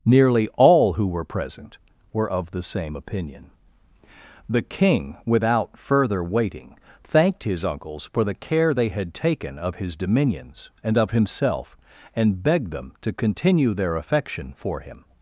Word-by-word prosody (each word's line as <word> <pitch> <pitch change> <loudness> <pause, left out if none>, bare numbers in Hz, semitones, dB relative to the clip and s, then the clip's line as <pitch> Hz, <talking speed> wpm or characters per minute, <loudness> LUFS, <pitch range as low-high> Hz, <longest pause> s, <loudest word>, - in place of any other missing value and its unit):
Nearly 120 -2 +6
all 140 +7 +8
who 105 -3 0
were 85 -2 -4
present - - -8 0.3
were 110 0 -1
of 90 -1 -4
the 90 - -5
same 80 -4 -5
opinion. 80 +1 -9 1.0
The 120 +1 +1
king, 95 - +1
without 115 -1 +1
further 130 -10 +1
waiting, 105 +3 -3 0.3
thanked 180 +5 +3
his 95 -4 -3
uncles 75 -3 -6
for 115 - +1
the 100 -2 -3
care 160 - +1
they 120 -4 +1
had 100 -5 -6
taken 155 - -3
of 90 +2 -5
his 90 -3 -7
dominions 95 - -1
and 110 +1 0
of 110 -4 +3
himself, 110 -4 0 0.4
and 105 -5 +1
begged 150 - +1
them 65 -4 -10
to - - -3
continue 135 - +2
their 90 -4 -1
affection 80 - -3
for - - -6
him. - - -18
105 Hz, 155 wpm, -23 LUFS, 85-125 Hz, 1.0 s, all